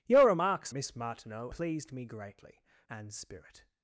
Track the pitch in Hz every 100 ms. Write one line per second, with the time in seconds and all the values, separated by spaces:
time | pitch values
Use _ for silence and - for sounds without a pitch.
0 | - 262 254 170 185 185 - 131 - 117
1 | 117 113 113 110 120 - 170 160 - 127
2 | 117 113 104 - - _ _ _ _ 110
3 | 104 104 - 90 - - _ _